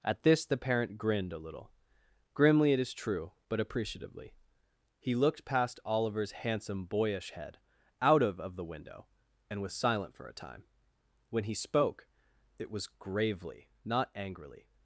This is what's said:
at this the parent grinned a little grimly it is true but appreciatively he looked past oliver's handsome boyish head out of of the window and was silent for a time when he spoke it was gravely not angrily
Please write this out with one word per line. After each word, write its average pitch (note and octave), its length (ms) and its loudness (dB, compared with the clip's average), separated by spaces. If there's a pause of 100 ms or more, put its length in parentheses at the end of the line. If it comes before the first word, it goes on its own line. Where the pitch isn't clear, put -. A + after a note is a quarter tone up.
at G#2+ 200 -2
this D#3+ 220 6
the C#3 120 0
parent A#2+ 400 -2
grinned G#2 360 0
a E2 40 -8
little D#2+ 340 -10 (640)
grimly D3+ 400 8
it C3 60 4
is B2+ 140 -2
true E2+ 400 -4 (160)
but G#2+ 100 0
appreciatively - 760 -6 (680)
he B2 160 -2
looked C#3+ 300 2
past B2+ 400 -2
oliver's G#2+ 460 0
handsome G#2 540 -4
boyish G#2 460 -2
head - 280 -12 (420)
out C#3+ 220 6
of G2 160 0
of F2+ 160 -8
the F2+ 100 -6
window - 400 -12 (440)
and G2+ 120 -6
was G2 120 -6
silent A2 420 -2
for - 120 -14
a - 60 -14
time - 300 -14 (640)
when A2 140 0
he G#2+ 100 -6
spoke - 540 0 (500)
it A2 140 -10
was G#2 160 -6
gravely F#2+ 840 -4 (140)
not A#2+ 320 -2
angrily F2+ 560 -10 (140)